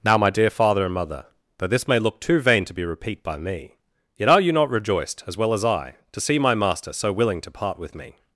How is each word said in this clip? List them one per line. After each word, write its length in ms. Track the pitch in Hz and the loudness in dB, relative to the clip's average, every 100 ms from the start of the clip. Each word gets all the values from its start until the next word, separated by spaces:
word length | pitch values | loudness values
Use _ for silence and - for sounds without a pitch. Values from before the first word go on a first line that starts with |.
Now, 140 | 107 110 | 4 4
my 120 | 101 | 4
dear 200 | 104 110 | 4 0
father 360 | - 110 101 | 4 2 4
and 80 | 95 | 0
mother, 320 | 90 82 71 - _ _ - | -2 -6 -8 -14 _ _ -8
though 80 | 92 | -2
this 200 | 123 - | -2 2
may 120 | 120 | 2
look 200 | 110 - | 2 -2
too 200 | - 165 | 0 2
vain 260 | 127 98 | 4 2
to 80 | 95 | 2
be 100 | 90 | -6
repeat 400 | 87 82 117 101 | -8 -6 -10 -10
by 140 | 82 76 | -8 -8
me; 400 | 87 87 - _ _ _ _ _ | -8 -8 -12 _ _ _ _ _
yet 120 | 107 | 4
are 120 | 180 | 4
you 100 | 175 | 4
not 180 | 160 143 | 2 2
rejoiced, 520 | 117 104 90 71 - - | 0 0 -2 -2 -10 -12
as 100 | 90 | -4
well 160 | 113 | -2
as 100 | 110 | 0
I, 320 | 113 92 65 - _ | 0 -2 -6 -18 _
to 100 | - | -8
see 180 | - 147 | -2 0
my 160 | 131 | 2
master 360 | 110 101 82 - | 2 0 -2 -8
so 220 | - 107 | -4 -4
willing 280 | 98 113 87 | 0 0 -2
to 100 | 85 | -10
part 260 | - 101 - | -8 -8 -8
with 160 | 82 | -12
me? 280 | - 65 _ _ | -14 -18 _ _